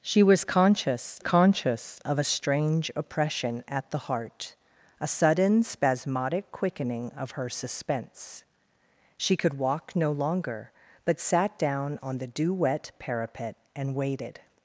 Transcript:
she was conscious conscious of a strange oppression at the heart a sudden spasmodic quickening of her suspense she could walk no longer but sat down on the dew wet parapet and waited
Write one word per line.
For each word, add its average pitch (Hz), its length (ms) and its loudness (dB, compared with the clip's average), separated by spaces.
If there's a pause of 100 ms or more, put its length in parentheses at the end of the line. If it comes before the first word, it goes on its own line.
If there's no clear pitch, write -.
she - 200 4
was 190 200 8
conscious - 760 2
conscious 175 840 4
of 139 120 0
a 147 60 0
strange 151 720 0
oppression 147 720 -4
at 139 220 -4
the - 180 -6
heart - 480 -6 (420)
a 151 80 -4
sudden 190 560 4
spasmodic 131 880 -2
quickening 120 640 -4
of 135 180 -8
her 127 180 -6
suspense - 920 -8 (720)
she - 220 0
could 139 220 0
walk 139 360 -4
no 156 160 2
longer 143 600 -4 (340)
but 165 160 0
sat 180 380 0
down 143 420 -2
on 131 160 -6
the 127 100 -8
dew 156 280 -2
wet 156 440 -2
parapet 113 580 -6 (180)
and 139 200 -4
waited 139 460 -4 (240)